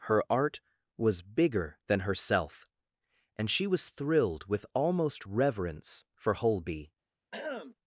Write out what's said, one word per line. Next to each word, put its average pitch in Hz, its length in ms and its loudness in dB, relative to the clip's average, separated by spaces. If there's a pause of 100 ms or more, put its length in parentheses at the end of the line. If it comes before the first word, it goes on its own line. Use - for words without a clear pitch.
Her 110 260 2
art 135 300 0 (360)
was 104 240 2
bigger 104 640 0
than 98 160 0
herself 95 640 0 (720)
and 110 120 -2
she - 160 0
was 185 240 0
thrilled 139 560 0
with 101 300 -2
almost 160 500 0
reverence 98 800 -2 (120)
for - 180 0
Holby. 87 580 -2 (960)